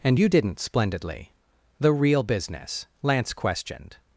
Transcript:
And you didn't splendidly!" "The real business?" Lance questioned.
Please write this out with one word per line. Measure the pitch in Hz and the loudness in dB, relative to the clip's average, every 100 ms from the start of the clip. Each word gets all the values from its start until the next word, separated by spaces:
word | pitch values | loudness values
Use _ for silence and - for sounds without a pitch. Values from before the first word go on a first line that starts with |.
And | 135 127 | 2 4
you | 208 | 6
didn't | 175 110 82 | 4 2 -6
splendidly!" | - 127 104 87 82 78 85 _ _ _ _ _ | -4 0 0 -2 -8 -10 -14 _ _ _ _ _
"The | 151 | 2
real | 147 143 143 | 4 4 2
business?" | 110 107 - 73 - - - _ | 2 -2 -2 -10 -10 -12 -12 _
Lance | 143 135 117 | -2 0 -2
questioned. | - 101 90 - - - - _ | -4 -2 -2 -8 -14 -16 -20 _